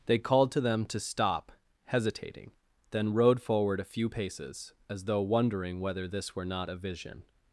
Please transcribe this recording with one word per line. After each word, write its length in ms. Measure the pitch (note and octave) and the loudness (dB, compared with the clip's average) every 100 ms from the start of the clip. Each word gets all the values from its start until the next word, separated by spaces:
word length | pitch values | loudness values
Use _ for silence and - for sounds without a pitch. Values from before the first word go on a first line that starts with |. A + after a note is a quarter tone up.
| - | 2
They 100 | A#2 | 0
called 340 | - C3 C3+ | 4 4 4
to 100 | D3 | 2
them 240 | A#2+ A2 | 0 0
to 140 | G#2+ A2 | -2 -4
stop, 520 | - - G#2 E2 - - _ _ | -6 0 0 0 -8 -20 _ _
hesitating, 640 | - B2+ A2 - - - - _ _ _ _ | -2 0 0 -4 -12 -14 -18 _ _ _ _
then 240 | A2 G#2+ | -2 0
rode 280 | G#2+ A#2+ B2 | 6 6 6
forward 380 | - G#2+ G2+ F#2+ | 2 2 2 0
a 60 | |
few 240 | F#2 - A2+ | -4 -2 -2
paces, 680 | A#2 F#2+ - C#2 - - _ - | -2 -6 -8 -12 -12 -16 _ -10
as 160 | G2+ | -6
though 160 | F#2+ G#2 | 0 0
wondering 600 | G2 A2+ A#2+ G2+ F2+ F2+ | 4 4 4 0 -4 -4
whether 260 | F#2+ F#2 F#2 | -4 -4 -4
this 280 | G2 - | -6 -6
were 100 | F#2+ | -8
not 240 | F2+ F#2 F2+ | -6 -4 -6
a 80 | F2+ | -6
vision. 460 | F#2+ F2 - - - _ _ | -8 -8 -12 -16 -20 _ _